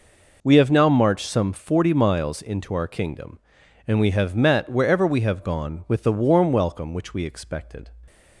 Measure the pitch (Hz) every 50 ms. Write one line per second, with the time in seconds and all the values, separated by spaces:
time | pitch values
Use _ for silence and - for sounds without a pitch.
0 | _ _ _ _ _ _ _ _ _ 135 143 147 139 127 147 147 151 156 143 123
1 | 113 107 98 - - - - 117 101 98 95 - - - 156 165 170 170 160 143
2 | 120 104 92 85 78 73 76 - - - 104 98 90 - 98 87 85 - - -
3 | 98 80 69 - - - - - _ _ _ _ _ _ _ _ _ - 110 107
4 | 107 104 92 104 98 90 90 110 131 156 143 110 - - 123 127 131 123 180 180
5 | 190 170 147 127 110 110 95 95 - 95 85 80 76 76 80 85 90 - 117 110
6 | - 117 107 104 117 131 165 175 180 165 131 110 92 85 - - 80 78 85 90
7 | - - - 98 85 80 - - - - 82 78 - - - - - - - -
8 | - - _ _ _ _ _ _